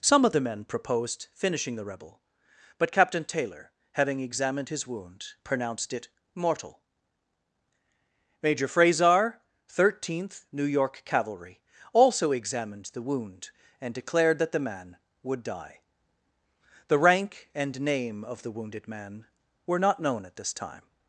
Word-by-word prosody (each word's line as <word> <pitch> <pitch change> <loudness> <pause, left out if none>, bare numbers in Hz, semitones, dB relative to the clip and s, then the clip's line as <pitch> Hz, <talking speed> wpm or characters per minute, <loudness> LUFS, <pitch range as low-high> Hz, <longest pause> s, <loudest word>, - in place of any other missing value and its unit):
Some 285 -3 +8
of 230 - +5
the 150 - +3
men 110 -5 -5
proposed 120 0 -3
finishing 155 -10 -2
the 105 -2 -9
rebel; 100 -2 -14 0.6
but - - +2
Captain - - +5
Taylor, - - -6 0.2
having 140 -1 +1
examined 130 +2 -2
his 150 -4 -4
wound, 100 -5 -11 0.2
pronounced 120 -4 -3
it 120 - -7 0.3
mortal. 170 -3 -3 1.6
Major 150 -3 +2
Frazar, 175 - +6 0.3
Thirteenth 190 -1 0
New 145 0 -4
York 140 -2 0
Cavalry, 90 -5 -3 0.3
also 235 - +7
examined 105 -5 -4
the 120 - -8
wound 115 -8 -6 0.3
and 120 - -7
declared 160 +5 +2
that 165 -1 0
the 160 - +2
man 95 -9 -8 0.2
would 130 -2 -5
die. - - -10 1.1
The - - +5
rank 180 +5 +4
and 140 -2 -4
name 125 -7 -2
of 125 +2 -10
the 120 - -8
wounded 110 -1 -10
man 105 0 -12 0.4
were 180 0 0
not 200 -1 +3
known 130 -10 -1
at 90 -1 -20
this - - -3
time. - - -11
135 Hz, 140 wpm, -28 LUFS, 110-165 Hz, 1.6 s, Some